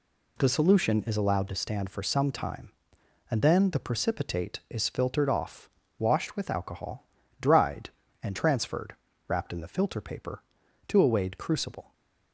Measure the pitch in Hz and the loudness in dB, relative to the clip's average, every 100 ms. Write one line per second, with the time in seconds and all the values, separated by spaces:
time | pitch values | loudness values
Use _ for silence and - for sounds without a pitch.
0 | _ _ _ _ 135 - 160 202 - 107 | _ _ _ _ 0 4 6 6 4 0
1 | 107 107 101 98 98 98 - 104 98 - | 0 0 2 2 0 -6 -4 -4 -4 -6
2 | - 143 139 - 92 87 85 _ _ _ | -2 0 0 -2 -6 -8 -14 _ _ _
3 | _ _ _ 110 143 180 196 151 - 120 | _ _ _ 2 4 4 4 0 -4 -2
4 | - 220 - 90 90 - _ 113 - - | -2 -2 -4 -4 -4 -10 _ -6 -4 -2
5 | 127 147 139 98 80 - - _ _ _ | 0 0 0 0 -2 -12 -20 _ _ _
6 | 113 151 - - 190 87 - - - 117 | 2 2 0 -8 -4 -4 -6 -10 -10 -12
7 | _ _ _ _ 131 156 73 73 - _ | _ _ _ _ 4 6 4 -4 -14 _
8 | _ _ 107 98 160 131 - 82 - - | _ _ -8 0 2 2 -2 -8 -8 -18
9 | _ _ - 90 - 87 82 - 196 104 | _ _ -4 -4 -2 -8 -6 -4 -2 -4
10 | - - - - _ _ _ _ - 202 | -8 -10 -8 -10 _ _ _ _ 0 4
11 | 143 110 92 - - 156 - - - _ | 4 4 0 -6 -4 -2 -4 -10 -20 _
12 | _ _ _ | _ _ _